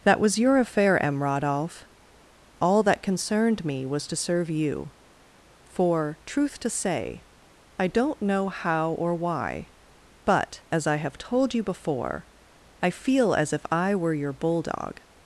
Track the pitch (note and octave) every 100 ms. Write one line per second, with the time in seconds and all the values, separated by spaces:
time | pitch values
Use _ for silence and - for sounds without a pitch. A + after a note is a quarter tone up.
0 | G3+ F#3+ G#3+ G3 B3+ C4+ A#3 - G3+ F3+
1 | C#3+ C#3 C#3+ C#3 C#3+ C#3+ E3 - - -
2 | - - - - - - F3 G#3 G#3 -
3 | - F#3 - G#3+ A3+ G#3 E3 C3+ C3 C#3+
4 | - D#3+ - F3 E3+ D#3 D3+ - C#3+ -
5 | - - - - - - - - F3+ E3
6 | D3+ D#3+ - - C#4+ - A#3 - G3+ D3
7 | B1+ - - - - - _ - F#3 A3
8 | C#4 - G3+ G3 G3 - F3 D#3+ D#3+ D#3+
9 | E3+ E3+ F3 D#3 F#2 C2 - - - -
10 | - - - F3 - - - E3 D#3 D3+
11 | D3+ - - B3 C4+ A#3 G3+ F3 - C3
12 | - - - - - - - - F3+ -
13 | - C4+ A3 - D3+ D3 - E3 F#3+ G3+
14 | E3 D#3 C#3+ C3+ E3 E3 D#3 - - -
15 | - -